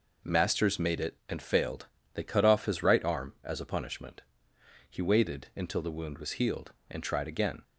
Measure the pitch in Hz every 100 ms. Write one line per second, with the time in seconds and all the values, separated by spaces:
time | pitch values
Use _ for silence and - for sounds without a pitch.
0 | _ _ - 82 90 - 104 - 85 80
1 | 80 _ - 85 - 92 65 65 - _
2 | _ - - 107 107 107 - 87 90 110
3 | 85 76 67 - - 78 82 90 73 -
4 | - - _ _ _ _ - - _ -
5 | 90 107 92 71 - - 92 92 82 80
6 | 80 71 76 - 120 80 - _ _ 82
7 | - 73 73 80 101 - _